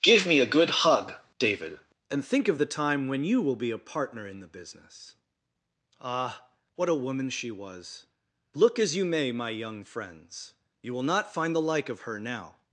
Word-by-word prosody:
Give 210 -4 +9
me 165 -5 +7
a 125 - +6
good 160 +8 +5
hug, - - +4 0.3
David - - 0 0.3
and 140 0 -2
think 265 +2 +1
of 145 - +2
the 150 - +2
time 145 -3 -1
when 135 +1 -2
you 235 +11 +2
will 135 - 0
be 120 0 -4
a 115 - -4
partner 120 -6 -7
in 95 0 -14
the 95 - -17
business." 80 - -18 0.9
Ah! 125 0 -5 0.3
what 180 0 -1
a 165 - +4
woman 135 -1 -4
she 125 -1 -5
was! 95 -4 -14 0.5
Look 235 - +4
as 210 -7 +2
you 195 0 0
may, 155 -7 0
my 120 -1 -5
young 110 -1 -8
friends, 85 -3 -13 0.3
you 125 +3 -9
will 125 +1 -5
not 210 +8 0
find 165 0 -1
the 160 - +3
like 155 -2 -1
of 120 -4 -8
her 115 -2 -8
now. 110 -8 -9
130 Hz, 200 wpm, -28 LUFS, 115-160 Hz, 0.9 s, Give